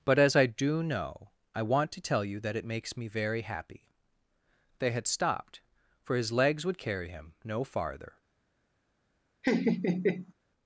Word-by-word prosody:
"But 135 0 +5
as 140 -1 +8
I 135 -3 +9
do 140 +7 0
know, 160 -5 -4 0.2
I 115 - -3
want 135 +8 +2
to 185 - -10
tell 105 -11 +1
you 100 +1 -6
that 105 0 -4
it 115 - -4
makes 115 +1 -6
me 120 -2 -6
very 110 +1 -2
happy." - - -10 0.9
They 125 - +2
had 120 -2 -3
stopped, - - 0 0.4
for 130 - -2
his 120 -2 0
legs 145 +6 +3
would 190 -1 -2
carry 95 -6 -4
him 80 -2 -15
no 110 +3 -2
farther. - - -6
120 Hz, 150 wpm, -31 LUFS, 110-140 Hz, 0.9 s, I